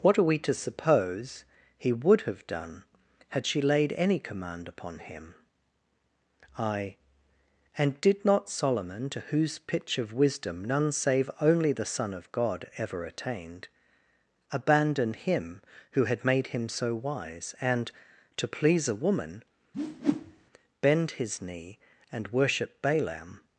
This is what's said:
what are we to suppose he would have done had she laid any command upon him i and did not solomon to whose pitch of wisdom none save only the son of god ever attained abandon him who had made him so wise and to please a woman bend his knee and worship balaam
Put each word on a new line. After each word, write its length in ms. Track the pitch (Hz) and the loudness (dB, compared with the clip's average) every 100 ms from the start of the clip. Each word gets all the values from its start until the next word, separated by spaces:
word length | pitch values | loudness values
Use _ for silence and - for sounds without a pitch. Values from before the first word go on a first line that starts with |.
what 160 | 180 208 | 6 6
are 60 | |
we 160 | 165 156 | 4 4
to 140 | 151 | 0
suppose 920 | 127 - - 160 139 92 92 127 - - _ _ _ | -2 -4 -2 6 6 4 -4 -8 -14 -20 _ _ _
he 160 | 127 | -2
would 280 | 117 151 214 | 2 6 4
have 240 | - 95 - | 4 -6 -8
done 360 | 85 82 90 _ _ _ _ _ | -8 -8 -14 _ _ _ _ _
had 160 | 139 | -4
she 160 | - 151 | -2 0
laid 320 | 139 147 147 | 2 2 2
any 240 | - 185 175 | 2 2 0
command 500 | - 101 90 87 85 | -2 -8 -6 -8 -10
upon 300 | - 90 82 | -12 -12 -12
him 380 | - 80 80 - _ _ _ _ _ _ _ _ _ _ - - | -14 -14 -16 -20 _ _ _ _ _ _ _ _ _ _ -18 -4
i 400 | 110 104 98 - _ _ _ _ _ _ _ - | -2 -2 -4 -10 _ _ _ _ _ _ _ 0
and 240 | 143 139 | 0 4
did 240 | 196 196 | 2 4
not 240 | 202 202 - | 2 2 0
solomon 600 | - 139 117 90 98 135 | -2 0 0 -2 -8 -6
to 100 | 120 | -8
whose 360 | - 151 156 - | -2 0 0 -4
pitch 400 | - 170 - - | -6 -6 -2 -4
of 140 | 110 | -4
wisdom 540 | 117 143 - 98 87 | 2 2 2 -6 -6
none 260 | 104 139 151 | -2 0 0
save 380 | 143 139 131 131 - | 0 0 2 0 2
only 320 | 151 170 160 | 2 4 2
the 140 | 117 | 0
son 280 | 107 - 107 | -4 -4 -4
of 160 | 95 - | -6 -6
god 360 | - 117 90 - - | -2 -2 -2 -8 -8
ever 280 | 110 90 | -6 -4
attained 640 | 82 - 127 110 82 87 - _ _ _ _ _ _ _ _ | -8 -8 -8 -6 -10 -14 -18 _ _ _ _ _ _ _ _
abandon 640 | 139 139 151 151 143 113 | -2 4 4 4 2 0
him 480 | - - 160 85 - _ - _ | -2 -2 -2 -2 -14 _ -20 _
who 100 | 139 | 0
had 220 | 113 117 | 2 2
made 220 | 131 131 131 | 2 2 0
him 200 | 123 113 | -4 -4
so 260 | - 120 | -2 -2
wise 640 | 113 135 139 82 85 - - | -2 -4 -6 -8 -10 -12 -4
and 280 | 131 123 113 - - - _ | 0 2 0 -10 -20 -20 _
to 140 | - - | -6 -6
please 400 | - 151 170 131 | 2 4 4 0
a 60 | |
woman 480 | 104 165 175 80 98 _ _ _ - 311 302 - - - - _ - _ _ | 0 0 0 -2 -12 _ _ _ -8 -8 -2 0 0 -8 -20 _ -20 _ _
bend 300 | 139 160 165 | 4 4 0
his 280 | - 113 - | -4 -6 -6
knee 380 | 92 87 85 101 _ _ _ | -8 -10 -14 -18 _ _ _
and 180 | 120 98 | -8 -4
worship 520 | 120 135 - 120 _ | 0 2 0 -4 _
balaam 600 | 139 156 104 80 82 98 _ | 0 0 -2 -6 -14 -18 _